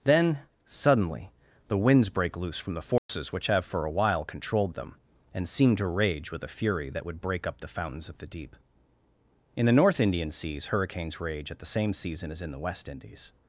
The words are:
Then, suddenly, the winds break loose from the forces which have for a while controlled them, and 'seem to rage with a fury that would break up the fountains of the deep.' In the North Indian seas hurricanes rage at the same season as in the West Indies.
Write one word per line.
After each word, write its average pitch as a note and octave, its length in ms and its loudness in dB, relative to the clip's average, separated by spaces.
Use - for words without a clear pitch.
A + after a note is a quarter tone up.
Then, D#3+ 360 6
suddenly, F#2 640 2
the G#2 100 0
winds A#2+ 320 6
break F2 260 -2
loose F2 220 -4
from - 160 -6
the E2 80 -6
forces - 500 -2
which F2+ 160 -4
have F#2+ 160 4
for E2 220 -2
a D#2 60 -4
while F2 340 0
controlled G2 480 -2
them, - 220 -10
and F2+ 140 -4
'seem B2+ 280 4
to G2 100 -2
rage F2 460 0
with D#2 120 -8
a C#2+ 140 -12
fury F2 320 0
that D#2+ 160 -6
would E2+ 160 -10
break F#2 260 -4
up - 140 -6
the D2+ 80 -10
fountains E2 400 -8
of D#2+ 120 -16
the F2 80 -12
deep.' D#2 280 -14
In A#2+ 80 2
the A#2+ 80 6
North E3+ 260 6
Indian E2+ 320 2
seas D2+ 360 -4
hurricanes F2+ 520 -4
rage D#2 320 -6
at - 80 -12
the - 60 -12
same G#2+ 260 0
season E2 400 -4
as E2+ 100 -8
in D#2+ 100 -8
the C2+ 80 -10
West F2 280 -6
Indies. C2 460 -14